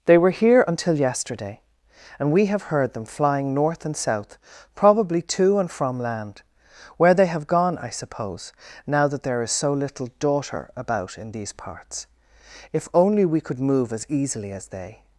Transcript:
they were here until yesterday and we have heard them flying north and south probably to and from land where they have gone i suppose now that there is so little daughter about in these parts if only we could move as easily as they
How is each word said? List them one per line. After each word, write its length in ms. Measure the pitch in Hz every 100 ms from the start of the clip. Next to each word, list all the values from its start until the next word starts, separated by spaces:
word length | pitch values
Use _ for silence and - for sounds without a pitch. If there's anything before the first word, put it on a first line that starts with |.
| -
they 100 | 170
were 140 | 185
here 340 | - 226 247
until 320 | - 170 - 151
yesterday 640 | 131 120 - 117 101 110 _ _ _ _ - -
and 120 | 143
we 140 | 170
have 260 | 208 202 -
heard 220 | 151 127
them 100 | 120
flying 500 | 110 - 147 139 139
north 300 | 139 156 165
and 140 | 156 147
south 400 | - 107 101 - _ - -
probably 480 | - 202 208 185 170
to 360 | - - 190 202
and 100 | 175
from 300 | - 135 127
land 420 | 120 113 107 - _ _ _ - -
where 180 | - 170
they 120 | 185
have 220 | 185 165 147
gone 300 | 175 180 165
i 120 | 117
suppose 640 | - - - 104 87 - _ - - -
now 220 | 143 143
that 140 | 139
there 200 | 139 120
is 80 | 113
so 220 | - 147
little 360 | 143 139 - 123 _
daughter 500 | 151 143 131 98 - -
about 400 | 123 110 90 -
in 140 | 110
these 200 | 110 101
parts 560 | - - 87 - - - _ _ _ - - -
if 160 | 160 -
only 320 | 170 190 214
we 160 | 185 156
could 180 | - 123
move 320 | 135 135 120
as 140 | 110 -
easily 440 | 143 139 113 101
as 140 | 95 -
they 360 | 98 90 110 _